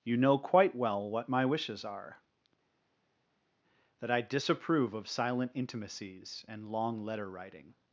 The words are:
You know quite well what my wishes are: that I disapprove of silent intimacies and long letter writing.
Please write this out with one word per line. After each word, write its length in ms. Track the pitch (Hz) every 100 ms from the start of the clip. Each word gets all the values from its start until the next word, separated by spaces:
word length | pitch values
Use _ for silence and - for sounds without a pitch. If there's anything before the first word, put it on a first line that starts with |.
You 140 | 117 120
know 220 | 135 139
quite 360 | - 180 196
well 320 | 120 120 101 104
what 220 | 113 120
my 160 | 127
wishes 400 | 131 156 - 101
are: 360 | 107 101 - - _ _ _ _ _ _ _ _ _ _ _ _ _ _ _ _ _ _
that 100 | 113
I 100 | 120
disapprove 720 | 117 135 - 165 - 160 117
of 140 | 107 98
silent 460 | - 120 123 127
intimacies 880 | 127 127 117 101 - 101 92 87 - -
and 220 | 110 107
long 340 | 110 113 113
letter 260 | 107 110 98
writing. 440 | 92 95 87 71 _ _